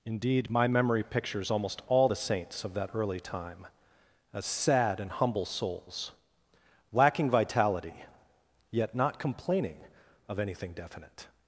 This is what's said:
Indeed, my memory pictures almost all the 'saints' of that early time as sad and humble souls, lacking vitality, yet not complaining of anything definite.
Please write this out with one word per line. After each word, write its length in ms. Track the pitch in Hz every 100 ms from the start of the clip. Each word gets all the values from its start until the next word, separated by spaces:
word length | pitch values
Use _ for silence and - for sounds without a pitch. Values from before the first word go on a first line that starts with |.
Indeed, 440 | - 110 123 131 113
my 180 | 117 123
memory 360 | 123 123 113
pictures 480 | 104 120 - 104 92
almost 300 | 107 101 - -
all 220 | 127 131
the 80 |
'saints' 500 | 104 - 98 85 -
of 100 | 101
that 160 | 95 98
early 260 | 113 104 92
time 480 | - 92 85 90 95 _ _ _ _ _ _
as 120 | 104
sad 560 | - - - 131 113 95
and 100 | 98
humble 340 | - 127 104
souls, 680 | 90 - 98 87 - - - - _ _ _ _ _ _ _
lacking 380 | 113 143 - 143
vitality, 720 | 117 107 120 104 90 82 - - - _ _ _ _ _
yet 220 | 113 110
not 260 | 123 139 -
complaining 680 | 147 117 - 190 123 - - - _ _ -
of 120 | 101
anything 340 | 101 87 92
definite. 560 | 87 87 - 80 - - _